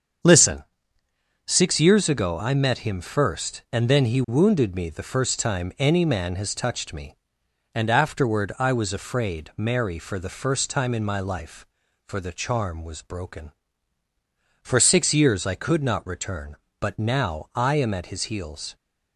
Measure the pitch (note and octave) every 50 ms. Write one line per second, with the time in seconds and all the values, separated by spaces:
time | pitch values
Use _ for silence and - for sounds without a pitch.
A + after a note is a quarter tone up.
0 | _ _ _ _ - E3+ F3 - - - D#2 C#2 - _ _ _ _ _ _ _
1 | _ _ _ _ _ _ _ _ _ - - - - - - - D3 F3 G#3 G#3+
2 | - - D3 A2+ G2+ F2 E2+ E2 G#2 A#2+ C#3 C#3 C#3 C3 A#2 - - A#2 G2 F2+
3 | - - - D3 C#3+ G2+ D#2 - - - - - _ _ - A#2 A#2+ A#2+ C#3 C#3+
4 | C3+ A2+ A#2+ C3+ B2+ A2 A2+ C#3+ F#3 A3 G#3+ D3+ B2 G2+ F2+ F#2 F2 E2 D#2 -
5 | G2 - - C3 C3 - - - - A#2+ G2+ F2+ F2 F#2 - - C3+ C#3+ E3 F3+
6 | F3 D#3+ B2 F#2+ F2 F2 F#2 F#2 G#2 - - - - D#2+ - - - - E2+ D2+
7 | C#2+ D2 _ _ _ _ _ _ _ _ _ _ _ _ _ A#2 A2 A2 A2+ C3
8 | D#3 - - - C#3+ A#2 G#2+ G#2 G2+ F2+ - - C3 C3 C3 A#2 G#2+ F#2 G2+ F#2+
9 | - - - B2+ A#2 G2+ E2+ D#2 D2+ - _ - G#2+ A2+ B2 B2 A#2+ F#2+ E2+ E2
10 | - - G#2 F#2+ F2 F#2 - - - C3 C3+ C3+ - - - D3 B2+ B2 A#2+ A2+
11 | G#2+ G2+ G2+ G2 F#2+ F#2+ F#2 E2+ E2+ - - - - _ _ _ _ _ _ _
12 | _ - - G2+ F2 F2+ E2+ - - - B2 A#2 G#2 F#2 D#2+ E2 D#2+ E2 D#2+ -
13 | - _ F2+ F2 F#2 - - D#2+ D2+ D2 _ _ _ _ _ _ _ _ _ _
14 | _ _ _ _ _ _ _ _ _ _ _ _ _ - B2+ A#2+ - - - F3+
15 | - - - D3+ D3+ C3+ G#2+ F#2 - G2 F2+ - - - D#3+ E3 C#3 B2+ G#2+ F2+
16 | - F#2 F2+ - - - F#2+ D#2+ C#2+ D2 D2 _ _ _ _ _ - G#2 G2 -
17 | G#2+ A2+ B2+ C#3 B2+ F2+ D#2+ D2+ E2+ _ _ A#2 A#2+ C3 D3+ D3+ C3 A2+ G2+ F2+
18 | E2+ - G2+ F#2 - - A2 G2+ F2 D2+ D2+ - - - - _ _ _ _ _
19 | _ _ _